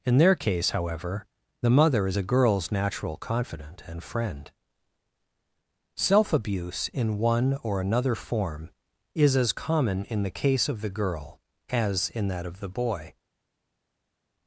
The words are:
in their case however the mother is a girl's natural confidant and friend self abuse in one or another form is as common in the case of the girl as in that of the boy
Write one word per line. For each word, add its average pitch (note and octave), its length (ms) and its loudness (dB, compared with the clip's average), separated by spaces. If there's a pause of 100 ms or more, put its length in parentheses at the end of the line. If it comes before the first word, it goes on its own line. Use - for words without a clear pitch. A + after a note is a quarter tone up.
in B2 140 4
their F3 180 6
case F2+ 360 0
however F2 540 -4 (360)
the B2 80 4
mother B2+ 380 6
is F#2+ 100 0
a G2 80 0
girl's G#2+ 480 2
natural G2 460 -2
confidant D#2+ 680 -6
and E2 160 -8
friend F#2 480 -4 (1500)
self G#3 360 2
abuse G2 640 -2
in A2 240 0
one A#2+ 460 2
or G2 180 0
another A#2 340 0
form D#2+ 540 -4 (440)
is D3 220 2
as B2 160 2
common A2 540 0
in G#2 180 -2
the G2 80 -2
case C3+ 380 0
of A2 100 -4
the G#2+ 100 -4
girl F2+ 520 -4 (280)
as G#2+ 420 -2
in G2+ 180 -2
that F2+ 160 -4
of F2 160 -10
the F#2+ 80 -6
boy F#2+ 440 -6 (1300)